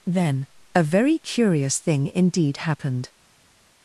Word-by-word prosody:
Then 165 -8 -1 0.3
a 180 - +5
very 225 - +3
curious 165 - +1
thing 145 -4 -1
indeed 175 -6 +1
happened. 140 -5 -4
165 Hz, 110 wpm, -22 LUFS, 140-185 Hz, 0.3 s, a